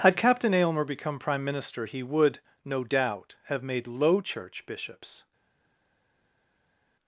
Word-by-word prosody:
Had 190 -1 +8
Captain 245 +1 +5
Aylmer 170 -4 +4
become 145 0 -5
Prime 140 0 -1
Minister, 140 -4 -3
he 130 +5 -7
would 150 +3 +3 0.3
no 135 -2 -2
doubt, 125 -6 -1
have 140 -3 -3
made 130 -2 -4
Low 150 +10 +3
Church 200 - -6
bishops. - - -9
140 Hz, 125 wpm, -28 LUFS, 130-165 Hz, 0.3 s, Had